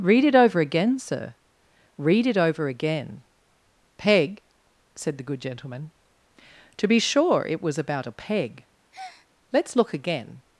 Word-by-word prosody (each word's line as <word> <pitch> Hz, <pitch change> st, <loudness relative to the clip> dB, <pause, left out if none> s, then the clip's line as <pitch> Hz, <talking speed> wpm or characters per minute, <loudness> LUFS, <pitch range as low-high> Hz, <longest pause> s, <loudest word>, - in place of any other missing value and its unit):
Read 215 Hz, +10 st, +5 dB
it 295 Hz, -, +4 dB
over 240 Hz, -8 st, +7 dB
again, 165 Hz, -, +1 dB
sir -, -, -8 dB, 0.6 s
read 175 Hz, -, +2 dB
it 250 Hz, -5 st, +1 dB
over 160 Hz, -3 st, +1 dB
again!" 150 Hz, +3 st, -5 dB, 0.8 s
"Peg?" 205 Hz, 0 st, +3 dB, 0.5 s
said 155 Hz, -4 st, -6 dB
the 135 Hz, +1 st, -13 dB
good 140 Hz, -2 st, -6 dB
gentleman. 130 Hz, +3 st, -11 dB, 0.9 s
"To 210 Hz, -, 0 dB
be 230 Hz, +2 st, +5 dB
sure 285 Hz, -, +3 dB
it 160 Hz, +1 st, -5 dB
was 160 Hz, -2 st, -3 dB
about 145 Hz, -4 st, -4 dB
a 115 Hz, -, -14 dB
peg. 210 Hz, 0 st, -5 dB, 0.9 s
Let's 285 Hz, +2 st, 0 dB
look 235 Hz, -8 st, +2 dB
again. 140 Hz, -5 st, -7 dB
165 Hz, 140 wpm, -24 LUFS, 145-225 Hz, 0.9 s, over